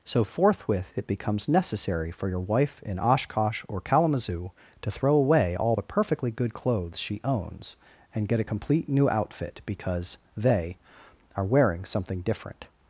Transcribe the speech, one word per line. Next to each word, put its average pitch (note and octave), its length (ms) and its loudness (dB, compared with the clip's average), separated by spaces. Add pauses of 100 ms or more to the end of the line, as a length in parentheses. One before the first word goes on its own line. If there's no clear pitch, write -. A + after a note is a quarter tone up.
So A#2+ 200 2
forthwith A#2 720 0
it A#2 100 -6
becomes G#2 400 -2
necessary G2+ 640 0
for - 160 -6
your F#2 120 -2
wife A2 440 0
in F#2+ 160 -4
Oshkosh A2 680 0
or G2 140 -6
Kalamazoo C3 680 0 (300)
to G#2 100 -4
throw C#3 240 2
away C3+ 400 4
all A2+ 200 2
the G#2+ 100 0
perfectly D#3+ 480 -2
good A2+ 220 -2
clothes F#2 460 -2
she - 260 -6
owns, E2+ 520 -4 (380)
and G#2+ 140 0
get A2+ 120 2
a G#2+ 40 0
complete B2+ 460 0
new C#3 200 4
outfit - 580 -4
because F2+ 520 -4 (180)
"they" G#2 420 0 (560)
are G2 100 -2
wearing G2 400 2
something F#2+ 380 -4
different. - 440 -6 (240)